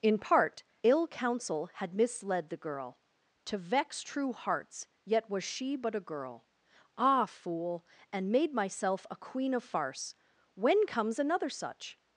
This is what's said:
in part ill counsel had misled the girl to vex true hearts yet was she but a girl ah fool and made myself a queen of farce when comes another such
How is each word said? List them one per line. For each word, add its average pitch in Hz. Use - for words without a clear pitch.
in 220
part 214
ill 302
counsel 226
had 185
misled 196
the 170
girl 139
to 208
vex 240
true 277
hearts -
yet 220
was 196
she 269
but 233
a 208
girl 135
ah 254
fool 170
and 190
made 294
myself 196
a 190
queen 262
of 247
farce -
when 349
comes 226
another 302
such -